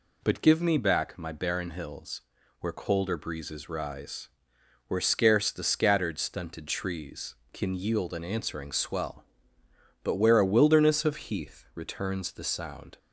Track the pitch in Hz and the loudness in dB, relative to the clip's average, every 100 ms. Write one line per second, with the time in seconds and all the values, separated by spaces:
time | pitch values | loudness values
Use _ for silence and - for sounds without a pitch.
0 | _ _ 110 101 156 160 170 156 101 87 | _ _ -2 4 4 6 4 2 4 2
1 | 80 - 80 78 87 90 87 85 76 73 | 0 -8 -8 -4 -2 -2 -4 -6 -8 -10
2 | - - _ _ _ _ 87 - - 98 | -12 -14 _ _ _ _ -6 -4 0 0
3 | 92 85 - 82 78 78 73 80 73 69 | 2 -4 -4 -8 -8 -12 -8 -6 -6 -6
4 | 73 - - _ _ _ _ _ _ 92 | -10 -12 -14 _ _ _ _ _ _ -2
5 | - - 113 107 - - - - 107 101 | -2 4 4 4 0 -4 -4 2 2 4
6 | 87 80 - 95 85 85 76 - 95 85 | 0 -4 -6 -6 -8 -10 -8 -6 -4 -6
7 | 73 - - - _ - 95 95 101 110 | -8 -12 -14 -14 _ -6 -4 -2 0 0
8 | 90 - 85 110 - 76 71 - - 92 | -2 -6 -4 -4 -4 -8 -6 -6 -2 -4
9 | 78 - _ _ _ _ _ _ _ _ | -4 -8 _ _ _ _ _ _ _ _
10 | - 92 110 113 98 110 151 156 151 151 | -2 4 6 6 6 6 8 8 6 4
11 | 156 139 - 98 76 - _ - 80 - | -2 -4 -6 -6 -6 -14 _ -10 -10 -6
12 | 98 95 92 - - - 82 67 67 - | -4 -4 -6 -8 -6 -6 -8 -10 -16 -20
13 | _ | _